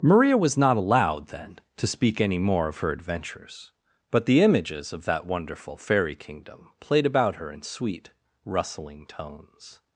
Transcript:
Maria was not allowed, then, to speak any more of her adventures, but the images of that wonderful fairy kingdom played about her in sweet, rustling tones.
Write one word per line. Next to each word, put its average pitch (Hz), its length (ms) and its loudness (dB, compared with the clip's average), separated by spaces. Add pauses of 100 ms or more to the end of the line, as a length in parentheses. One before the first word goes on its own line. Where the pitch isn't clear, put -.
Maria 240 340 6
was 165 220 2
not 131 200 4
allowed, 92 500 2
then, - 320 -14 (180)
to - 80 -2
speak 110 340 0
any 98 200 0
more 90 280 0
of 76 120 -8
her 82 120 -2
adventures, - 800 -10 (380)
but 113 160 0
the 131 160 6
images 82 500 2
of 80 140 -12
that 80 220 -2
wonderful 78 500 -8
fairy 90 380 0
kingdom - 540 -18 (100)
played 147 260 0
about 127 300 2
her 80 160 -10
in 76 100 -14
sweet, - 480 -8 (340)
rustling 78 640 -6
tones. - 760 -16 (140)